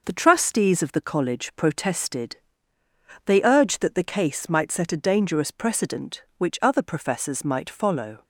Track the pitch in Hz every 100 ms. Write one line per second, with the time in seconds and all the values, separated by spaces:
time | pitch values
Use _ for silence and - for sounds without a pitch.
0 | - 180 330 339 - 233 202 175 147 156
1 | - 151 127 123 - - 160 - 196 175
2 | - 127 117 - _ _ _ _ _ _
3 | _ - - 196 220 277 277 - 196 -
4 | 180 208 165 - - 156 156 - 170 160
5 | 190 202 196 156 151 - 233 - 175 -
6 | 139 - _ _ 180 - 254 - - 160
7 | - 120 - 135 147 131 - - 208 160
8 | 110 110